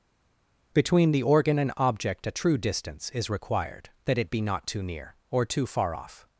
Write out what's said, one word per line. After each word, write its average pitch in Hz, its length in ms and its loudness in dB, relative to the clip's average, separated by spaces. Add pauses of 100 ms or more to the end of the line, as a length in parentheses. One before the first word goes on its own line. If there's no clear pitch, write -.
(720)
Between 165 380 4
the 143 100 2
organ 147 380 4
and 139 180 0
object 113 480 0
a 110 60 -4
true 165 260 2
distance 90 540 -4
is - 180 -4
required, 95 600 -4 (160)
that 127 120 0
it 117 140 -2
be 113 100 -2
not 104 240 -2
too - 160 -6
near, 82 340 -8 (140)
or 123 160 0
too 127 220 -2
far 92 260 -2
off! - 340 -12 (140)